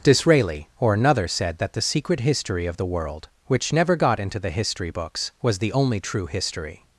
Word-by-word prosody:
Disraeli, 130 - +5
or 115 -5 +3
another, 120 - +3
said 85 -1 -2
that 95 - -3
the 115 - -4
secret 160 +7 0
history 95 -11 0
of 85 -1 -6
the 95 - -3
world, 80 -4 -6 0.2
which 130 +1 0
never 175 +3 +4
got 115 -9 +2
into 100 +2 -5
the 100 0 -4
history 100 -5 -3
books, 80 - -5
was 115 -6 +1
the 110 +4 -3
only 130 -6 +2
true - - -4
history. - - -6
110 Hz, 200 wpm, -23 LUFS, 90-135 Hz, 0.2 s, Disraeli